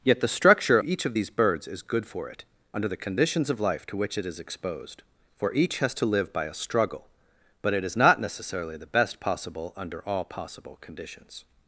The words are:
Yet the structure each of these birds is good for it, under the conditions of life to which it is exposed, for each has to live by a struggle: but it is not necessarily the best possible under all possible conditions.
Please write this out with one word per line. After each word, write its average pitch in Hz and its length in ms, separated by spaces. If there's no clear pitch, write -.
Yet 127 160
the 120 80
structure 175 560
each - 220
of 123 100
these 107 180
birds 95 380
is 92 140
good 113 240
for 82 240
it, - 160
under 104 160
the 92 80
conditions 135 540
of 117 100
life 95 280
to - 80
which 101 200
it 95 100
is 85 140
exposed, - 640
for - 160
each 156 280
has 131 160
to 120 100
live 101 260
by 80 140
a 78 80
struggle: 90 560
but 101 120
it 95 100
is 92 120
not 127 240
necessarily 85 580
the 78 80
best - 340
possible 85 560
under 85 320
all 95 160
possible - 560
conditions. - 640